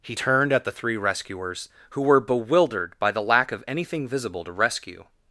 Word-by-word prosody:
He 120 - -10
turned 130 +4 +2
at 130 - +3
the - - -3
three 115 -1 -4
rescuers, 95 -2 -4 0.2
who 140 - -4
were 140 -1 +6
bewildered 135 +8 +1
by 105 0 +2
the 110 0 -3
lack 120 +4 +4
of - - -8
anything 160 0 -5
visible 120 -10 -6
to 85 - -12
rescue. - - -2
125 Hz, 190 wpm, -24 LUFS, 105-140 Hz, 0.2 s, were